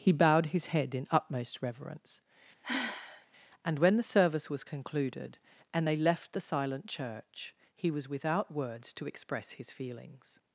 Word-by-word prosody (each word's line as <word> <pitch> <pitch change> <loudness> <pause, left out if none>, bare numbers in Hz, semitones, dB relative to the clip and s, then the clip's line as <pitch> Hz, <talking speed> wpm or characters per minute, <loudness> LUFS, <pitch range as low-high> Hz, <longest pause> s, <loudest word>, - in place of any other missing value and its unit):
He 190 - +7
bowed 160 0 +7
his 165 +1 -1
head 145 -5 0
in 130 +2 -4
utmost 130 -6 +1
reverence, 150 +6 -8 1.4
and 160 -3 0
when 180 +7 +7
the - - +3
service 175 -9 +4
was 145 -1 -5
concluded 135 - -5 0.3
and 165 -1 +2
they 155 0 +3
left 165 +2 +2
the 195 - -2
silent 140 +1 -2
church 125 - -8 0.2
he 175 - 0
was 145 -3 -4
without 155 +4 -1
words 120 -6 -5
to - - -9
express - - -6
his - - -12
feelings. 130 +2 -12
150 Hz, 155 wpm, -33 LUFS, 135-165 Hz, 1.4 s, He